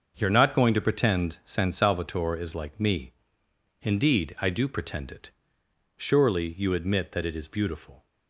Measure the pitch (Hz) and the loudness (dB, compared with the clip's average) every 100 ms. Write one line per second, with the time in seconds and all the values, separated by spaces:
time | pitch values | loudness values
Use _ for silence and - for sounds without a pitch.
0 | _ - 101 110 135 - 120 107 110 - | _ -4 2 4 4 4 4 4 0 0
1 | 117 92 85 - - - 95 - 104 87 | 0 2 -2 -6 -6 -2 -2 2 2 2
2 | 82 92 82 82 85 82 76 - 107 87 | -2 -4 -2 -4 -6 -6 -8 -2 -2 0
3 | 64 _ _ _ _ _ _ _ 110 101 | -6 _ _ _ _ _ _ _ -2 0
4 | 147 117 73 - 95 92 139 - - 82 | 2 2 -2 -4 -4 -2 -4 -4 -8 -8
5 | 69 - - _ _ _ _ _ _ _ | -10 -14 -20 _ _ _ _ _ _ _
6 | - 143 135 90 85 85 95 90 87 101 | 0 4 4 2 -4 -2 -2 0 0 -2
7 | 87 90 85 80 78 104 101 76 - 65 | -2 -4 -4 -6 -8 -4 -4 -4 -12 -20
8 | _ _ | _ _